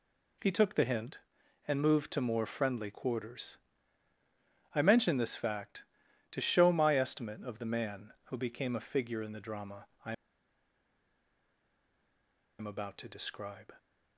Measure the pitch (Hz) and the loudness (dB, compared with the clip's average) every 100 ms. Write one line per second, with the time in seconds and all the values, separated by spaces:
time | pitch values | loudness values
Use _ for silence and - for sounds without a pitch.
0 | _ _ _ _ 196 180 202 - 123 117 | _ _ _ _ 0 4 4 4 2 0
1 | 117 - _ _ _ _ - 143 151 151 | -2 -14 _ _ _ _ -4 2 4 4
2 | 143 - 123 113 110 - 135 123 104 - | 2 -2 0 0 -2 0 0 0 -6 -4
3 | 131 117 107 120 - - _ _ _ _ | -2 -2 -6 -10 -12 -12 _ _ _ _
4 | _ _ _ _ _ _ _ 151 160 233 | _ _ _ _ _ _ _ 2 6 6
5 | 185 135 117 - 110 104 - - - _ | 4 2 0 -2 -4 -4 -8 -18 -20 _
6 | _ _ _ - - - 175 170 151 139 | _ _ _ -4 2 6 6 6 4 4
7 | 131 - 113 107 143 107 113 117 107 101 | 2 -2 -4 -6 -10 -6 -2 0 -2 -6
8 | 104 - - 123 123 - 131 120 - 139 | -14 -20 -10 -4 -4 -4 -4 -4 -2 -2
9 | 117 113 107 107 110 104 101 101 - _ | 0 -4 -4 -8 -8 -8 -8 -12 -16 _
10 | 113 113 _ _ _ _ _ _ _ _ | -10 -10 _ _ _ _ _ _ _ _
11 | _ _ _ _ _ _ _ _ _ _ | _ _ _ _ _ _ _ _ _ _
12 | _ _ _ _ _ - 107 101 101 - | _ _ _ _ _ -8 -6 -4 -6 -8
13 | 110 101 - - 101 101 101 - _ _ | -14 -8 -8 -6 -10 -12 -18 -20 _ _
14 | _ | _